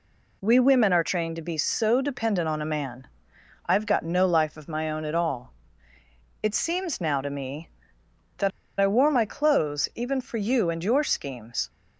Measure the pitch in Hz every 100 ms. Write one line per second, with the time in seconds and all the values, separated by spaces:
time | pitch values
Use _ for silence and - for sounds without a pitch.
0 | _ _ _ _ 196 247 247 262 208 180
1 | 165 175 165 165 160 156 - - 220 247
2 | 269 254 226 190 160 156 156 151 139 123
3 | - _ _ _ - - - 190 214 196
4 | 165 180 185 165 156 156 147 156 156 156
5 | 151 165 170 123 131 - _ _ _ -
6 | _ _ _ _ 214 - - 359 381 -
7 | 165 139 139 143 131 147 170 _ _ _
8 | _ _ _ - 196 _ _ - 196 214
9 | 285 269 214 - 302 233 151 147 - -
10 | 247 269 - 226 202 254 170 165 180 262
11 | 294 - 143 123 113 - - _ _